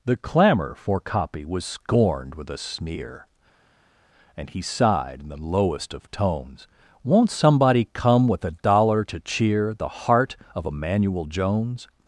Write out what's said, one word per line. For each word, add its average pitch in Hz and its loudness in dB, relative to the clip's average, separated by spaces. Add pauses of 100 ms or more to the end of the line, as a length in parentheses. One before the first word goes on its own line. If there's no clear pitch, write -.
The 123 0
clamor 151 2
for 98 -2
copy 82 -6
was 90 -6
scorned 73 0
with 73 -14
a 71 -8
sneer, 67 -10 (1080)
And 71 -10
he 95 -8
sighed 69 0
in 73 -14
the 73 -12
lowest 82 -2
of - -16
tones: 71 -4 (340)
"Won't 202 4
somebody 131 4
come 123 4
with 98 0
a 90 -2
dollar 107 2
to 92 -8
cheer 107 0
The - -8
heart - 0 (180)
of 80 -6
Emanuel 87 0
Jones?" 101 -2 (180)